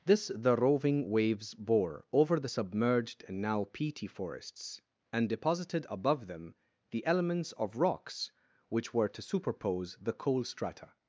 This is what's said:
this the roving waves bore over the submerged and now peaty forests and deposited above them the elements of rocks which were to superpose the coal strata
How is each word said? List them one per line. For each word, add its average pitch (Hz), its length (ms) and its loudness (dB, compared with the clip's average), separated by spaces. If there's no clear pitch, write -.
this - 300 4
the 117 220 4
roving 139 560 4
waves 110 420 2
bore 101 580 0
over 151 280 4
the 135 100 -6
submerged 117 800 0
and 98 140 -6
now 107 320 0
peaty 147 340 -6
forests - 720 -10
and 113 160 0
deposited 165 640 -2
above 110 380 0
them 82 280 -12
the 113 140 -4
elements 175 480 0
of 107 220 -4
rocks - 560 -2
which 113 240 -2
were 110 160 2
to - 120 -12
superpose 92 800 -4
the 107 140 -4
coal 131 320 -2
strata - 460 -10